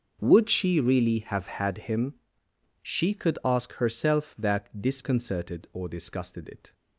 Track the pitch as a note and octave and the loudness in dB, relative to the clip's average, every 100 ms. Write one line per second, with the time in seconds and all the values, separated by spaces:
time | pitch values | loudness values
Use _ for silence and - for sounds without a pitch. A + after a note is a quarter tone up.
0 | _ _ A2 G3+ G#3+ - F3+ F3 B2 C3 | _ _ 6 6 6 0 2 2 4 4
1 | A#2 A2+ - G2 - - G2+ G2 - A2+ | 2 0 -2 -6 -6 -4 -4 -4 -4 -2
2 | C3 - _ _ _ _ _ _ - - | -2 -6 _ _ _ _ _ _ -8 -2
3 | F#3 G#3 E3+ - B2+ B2+ - - A#2+ - | -2 0 -2 0 0 0 -2 -2 -2 2
4 | D3+ D3+ - - G#2 G2+ - G#2+ A#2 C3+ | 2 0 -2 -4 0 0 -4 -4 -2 -2
5 | - B2 - F#2 E2+ F2 - F#2 F2+ E2+ | 0 -2 0 -4 -4 -8 -8 -8 -6 -6
6 | - F#2+ F2 - D#2+ - - _ _ | -6 -6 -6 -8 -14 -16 -20 _ _